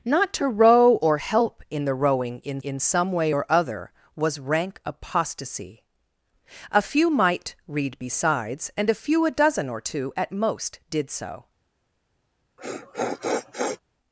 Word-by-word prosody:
Not 330 +11 +2
to 280 - 0
row 235 +1 +8
or 155 -2 +2
help 225 +8 0
in 150 -1 -4
the 135 - 0
rowing 130 -3 0
in 140 -1 -7
in 135 0 -7
some 175 +6 +1
way 160 -3 +1
or 140 -1 0
other 165 +2 0 0.2
was 155 -1 -2
rank 160 +7 -2
apostasy. - - -5 0.9
A 205 - +5
few 315 +9 +2
might' 180 -11 +2
read 140 -3 -4
besides, 125 0 -2
and 210 +2 0
a 225 - +4
few 320 +2 +1
a - - -1
dozen 295 - +2
or 115 -2 -6
two 135 +3 -5
at 185 - -2
most 210 +2 -3
did 150 -4 -3
so. - - -8
160 Hz, 140 wpm, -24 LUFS, 140-225 Hz, 0.9 s, row